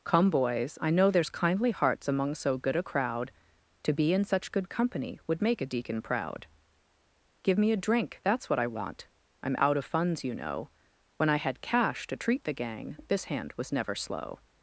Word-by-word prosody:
"Come, 180 +3 +5
boys, 120 -1 0
I 160 - +1
know 190 +4 +6
there's 175 -5 +3
kindly 190 +8 +2
hearts 135 - +1
among 140 +1 +1
so 135 -3 0
good 135 +3 -1
a 175 - +2
crowd 125 -7 -2 0.5
To 150 - +2
be 155 +3 +3
in 195 +2 +4
such 190 -2 -1
good 195 -2 -1
company 240 +1 -2
would 160 0 -1
make 230 +3 +2
a 135 - -2
deacon 120 -3 -4
proud. - - -4 1.0
"Give 190 +1 +3
me 215 +1 +5
a 200 -4 -1
drink 230 +3 +1
that's 215 +7 +1
what - - +2
I 120 - +2
want 110 -4 -8 0.3
I'm 135 0 -1
out 145 +1 +5
of 140 - -2
funds, 165 -1 0
you 125 -2 -3
know, 75 -3 -6 0.5
When 155 - +3
I 150 - +5
had 135 -4 -2
cash 240 -1 +1
to - - -5
treat 245 +4 0
the 150 - -1
gang 115 -4 -7
this - - +1
hand - - -5
was - - -6
never - - 0
slow. - - -6
155 Hz, 205 wpm, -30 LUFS, 130-195 Hz, 1.0 s, know